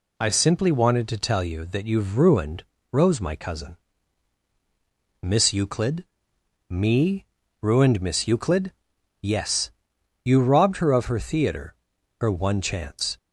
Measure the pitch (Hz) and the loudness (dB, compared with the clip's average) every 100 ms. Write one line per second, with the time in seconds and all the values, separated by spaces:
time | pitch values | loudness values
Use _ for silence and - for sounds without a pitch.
0 | _ _ 110 - 156 175 190 135 117 120 | _ _ -2 2 2 2 2 2 2 2
1 | 113 107 - 101 87 80 85 101 107 113 | -2 -6 -2 -2 -2 -6 -6 -6 -2 -2
2 | 98 104 180 120 76 80 - _ _ 131 | 0 4 4 4 0 -10 -14 _ _ 2
3 | 185 143 82 78 - 80 76 82 _ _ | 2 2 -4 -6 -8 -8 -10 -18 _ _
4 | _ _ _ _ _ _ _ _ _ _ | _ _ _ _ _ _ _ _ _ _
5 | _ _ 90 110 - 101 101 - 113 165 | _ _ -2 0 2 0 -4 -2 -4 -4
6 | - _ _ _ _ _ _ 90 107 120 | -10 _ _ _ _ _ _ -2 2 2
7 | 175 196 _ _ _ _ 107 120 135 107 | 2 -2 _ _ _ _ 0 4 4 4
8 | 90 - - 117 - 185 185 _ _ _ | -2 -4 -2 -2 0 0 -2 _ _ _
9 | _ _ 98 104 82 - - _ _ _ | _ _ -4 -4 -2 -6 -6 _ _ _
10 | _ _ 123 131 127 143 196 190 165 127 | _ _ 2 2 4 4 4 2 0 0
11 | - 113 - 156 123 78 76 _ _ _ | 0 -6 -4 -2 -2 -2 -12 _ _ _
12 | _ _ 117 90 95 101 - 92 78 - | _ _ -2 0 0 0 -2 -6 -8 -8
13 | - - _ | -10 -10 _